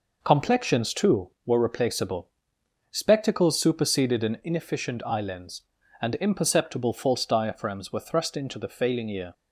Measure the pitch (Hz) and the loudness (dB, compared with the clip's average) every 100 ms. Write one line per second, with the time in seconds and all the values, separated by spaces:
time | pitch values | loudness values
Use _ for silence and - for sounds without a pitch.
0 | _ _ - 147 - 247 - 131 113 - | _ _ 2 2 4 0 2 0 0 2
1 | 180 117 92 _ - 120 117 - 117 - | 2 2 0 _ 0 2 2 0 -2 -2
2 | 92 92 - _ _ _ _ _ _ - | -4 -6 -10 _ _ _ _ _ _ -4
3 | - 220 220 - 170 - 160 160 147 - | 4 4 4 2 2 4 2 2 0 2
4 | 131 120 110 113 170 170 - 143 - 120 | 2 2 0 -4 -4 -6 -4 -6 -4 -6
5 | 120 110 101 90 92 - _ _ _ - | -4 -4 -4 -8 -12 -18 _ _ _ -6
6 | 117 - 202 196 165 165 - 131 120 - | -4 -2 -2 0 2 2 0 -2 -2 0
7 | 139 127 - 113 110 - 110 98 95 110 | 0 0 0 0 0 -4 -8 -6 -8 -8
8 | - 165 - 151 139 107 - - 123 120 | -2 -2 -2 -6 -8 -8 -10 -2 -2 0
9 | 110 98 90 - _ | -4 -6 -8 -14 _